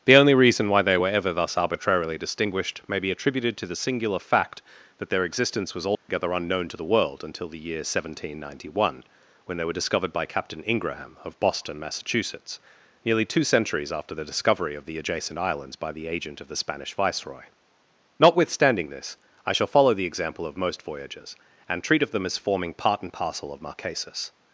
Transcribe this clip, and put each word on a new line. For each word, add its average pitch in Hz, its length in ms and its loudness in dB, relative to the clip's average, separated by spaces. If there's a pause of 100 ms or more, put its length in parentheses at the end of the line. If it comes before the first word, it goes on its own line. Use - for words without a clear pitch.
The 127 100 10
only 143 180 10
reason 123 360 6
why 101 120 6
they 92 160 4
were 90 140 4
ever 98 220 0
thus 82 260 0
arbitrarily 82 580 0
distinguished 92 720 -4
may 98 120 -2
be 95 100 -2
attributed 120 480 -2
to - 80 -8
the 87 100 -6
singular 113 420 -2
fact, - 440 0 (360)
that - 120 -10
their 92 140 2
existence 98 500 -2
was 85 120 -6
altogether 90 460 -2
unknown 90 380 -2
to - 60 -10
the 82 100 -8
world 82 380 2
until 80 260 -10
the 80 100 -12
year 80 240 -6
seventeen 78 560 -6
ninety 73 380 -10
one, 69 260 0 (400)
when 87 140 -6
they 82 80 -2
were 85 80 -4
discovered 87 380 -2
by 80 120 -2
Captain 78 400 -6
Ingraham, 80 580 -4
of - 160 -12
Boston, 87 400 -2
Massachusetts, - 840 -6 (440)
nearly 113 220 2
two 160 180 0
centuries 82 480 0
after 78 220 -8
the 78 100 -6
discovery 80 500 0
of 73 120 -12
the 80 100 -10
adjacent 80 420 -6
islands 73 380 -4
by 78 160 -6
the 78 160 -8
agent 80 320 -8
of 67 80 -14
the 76 80 -10
Spanish 71 380 -8
Viceroy. 87 480 -2 (760)
Notwithstanding 151 680 6
this, 69 300 -14 (280)
I 98 60 0
shall 101 140 2
follow 139 260 6
the 95 140 0
example 82 400 -4
of 73 100 -10
most 90 260 -2
voyagers, 71 540 -12 (320)
and 90 160 -4
treat 156 180 4
of 117 100 0
them 98 140 0
as - 120 -4
forming 90 340 -2
part 104 300 0
and 90 100 -10
parcel 78 400 -6
of 69 80 -12
Marquesas. - 720 -10 (220)